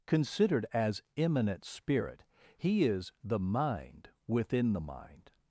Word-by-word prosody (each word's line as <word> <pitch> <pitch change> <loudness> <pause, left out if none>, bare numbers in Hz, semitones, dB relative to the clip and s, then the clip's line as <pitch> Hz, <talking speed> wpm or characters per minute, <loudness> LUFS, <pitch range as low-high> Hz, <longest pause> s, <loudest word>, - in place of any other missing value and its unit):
Considered 155 - +3
as 110 -4 0
Immanent 130 - +1
Spirit, - - -2 0.3
He 190 +2 +3
is 95 -3 -1
"the 115 -2 -1
Mind 100 - -2 0.2
within 120 0 +2
the 100 - -2
mind." 70 -4 -14
115 Hz, 120 wpm, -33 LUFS, 100-150 Hz, 0.3 s, Considered